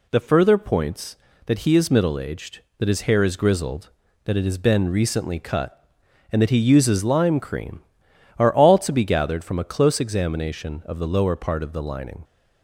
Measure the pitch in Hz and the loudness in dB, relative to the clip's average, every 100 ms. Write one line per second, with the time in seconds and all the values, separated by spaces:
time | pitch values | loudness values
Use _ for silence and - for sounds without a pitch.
0 | _ 117 - 156 185 208 - 92 76 - | _ -4 2 4 4 2 2 -2 -2 -8
1 | - - _ _ - 113 151 165 165 123 | -14 -18 _ _ -6 -2 2 2 4 2
2 | 87 71 67 82 - - _ _ 101 98 | 2 -4 -6 -10 -12 -20 _ _ -2 0
3 | - 107 98 90 104 92 71 69 - _ | 2 2 2 2 0 0 -4 -8 -14 _
4 | _ _ - 101 95 92 113 107 92 95 | _ _ -4 -2 -2 0 2 2 2 0
5 | 113 113 92 85 - 90 65 _ _ _ | 0 -2 -4 -8 -4 -6 -6 _ _ _
6 | _ _ _ 110 110 123 113 143 123 98 | _ _ _ 0 2 2 6 4 4 0
7 | 107 147 170 151 - 65 - - _ _ | 0 0 0 -2 -4 -10 -10 -16 _ _
8 | _ _ _ - 117 131 156 190 - 135 | _ _ _ 0 0 6 6 6 2 -2
9 | 101 82 73 82 - 90 87 - 143 - | 0 0 0 -4 -6 -8 -6 0 0 0
10 | 117 104 87 80 80 78 80 76 - 85 | -4 -2 -2 -2 -6 -6 -10 -10 -10 -8
11 | 82 95 95 85 - 80 76 80 73 67 | -2 0 0 -2 -4 -6 -6 -8 -8 -10
12 | 64 60 - _ _ _ | -12 -16 -20 _ _ _